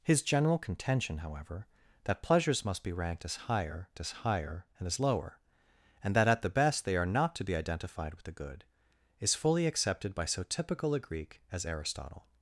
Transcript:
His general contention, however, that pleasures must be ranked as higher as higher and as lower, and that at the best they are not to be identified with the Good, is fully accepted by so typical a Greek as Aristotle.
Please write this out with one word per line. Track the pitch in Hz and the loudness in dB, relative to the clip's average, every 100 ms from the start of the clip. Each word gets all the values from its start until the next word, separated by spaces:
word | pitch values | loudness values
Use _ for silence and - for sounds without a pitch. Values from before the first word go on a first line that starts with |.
His | - 151 | 4 4
general | - 143 151 - | 4 4 4 2
contention, | - 87 - 131 - 78 | 0 -4 0 0 0 -4
however, | 80 76 76 85 - _ _ _ | -6 -8 -8 -10 -10 _ _ _
that | - 98 | -4 -4
pleasures | - 170 160 131 | 4 4 4 0
must | 104 92 | -2 -4
be | 98 | -4
ranked | 87 85 82 | -2 -2 -4
as | 85 - - | -8 -8 -2
higher | 110 80 80 90 - | -2 -2 -6 -12 -10
as | 82 - | -10 -4
higher | 120 98 76 80 - _ | -2 0 -2 -8 -12 _
and | 90 | -6
as | - | 0
lower, | 139 104 - - _ _ _ _ _ _ | 2 0 -2 -16 _ _ _ _ _ _
and | 101 104 | 2 6
that | 110 | 6
at | 113 | 6
the | 95 | 2
best | 135 147 - - | 4 2 2 0
they | 90 | 2
are | 90 | 2
not | 113 160 - | 2 0 -2
to | |
be | 95 82 | -2 0
identified | 80 85 87 - 78 | 0 -4 -4 -6 -8
with | 80 | -8
the | - | -14
Good, | 80 71 67 - _ _ _ _ _ | -10 -10 -10 -18 _ _ _ _ _
is | 113 | -2
fully | - 156 165 165 | 2 2 2 2
accepted | - - 92 101 | 0 -2 -2 -4
by | 95 82 | -4 -2
so | - | -4
typical | 90 - 165 185 156 | -4 -4 -2 -2 0
a | 147 | -2
Greek | - 80 78 - _ | -4 -8 -8 -16 _
as | 90 85 | -6 -4
Aristotle. | 80 76 - 69 78 _ _ | -4 -6 -8 -10 -14 _ _